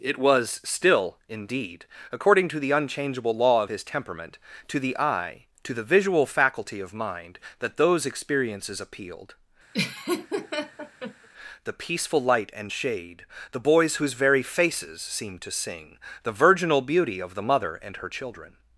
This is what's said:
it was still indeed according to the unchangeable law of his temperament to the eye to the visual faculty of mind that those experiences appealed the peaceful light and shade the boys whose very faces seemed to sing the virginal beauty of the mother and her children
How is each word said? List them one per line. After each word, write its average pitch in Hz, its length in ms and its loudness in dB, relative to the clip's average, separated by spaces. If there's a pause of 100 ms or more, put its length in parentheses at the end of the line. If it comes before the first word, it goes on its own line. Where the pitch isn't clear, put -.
it 143 160 -4
was 131 480 2
still 117 540 2 (100)
indeed 107 560 -8 (260)
according 190 380 4
to 151 100 -6
the 139 120 -2
unchangeable 135 680 -2
law 117 260 6
of 98 60 -4
his 101 160 -8
temperament 85 560 -8 (300)
to 151 100 -2
the 131 180 -2
eye 92 500 -4 (180)
to 131 100 -8
the 117 80 -6
visual 170 420 4
faculty 123 540 0
of 95 160 -10
mind 90 460 -10 (180)
that 113 200 -6
those 165 280 4
experiences 113 760 -4
appealed 92 540 -14 (2250)
the 110 100 -8
peaceful - 480 -2
light 123 320 2
and 104 200 -10
shade 87 540 -6 (260)
the 127 100 -8
boys 156 360 4
whose 139 160 -2
very 135 280 4
faces 123 600 -2
seemed 95 400 -10
to 95 80 -10
sing 82 480 -10 (240)
the 120 80 -2
virginal 160 500 6
beauty 127 400 0
of 90 140 -8
the 101 80 -6
mother 107 320 2
and 98 220 -14
her 92 120 -10
children 87 460 -12 (220)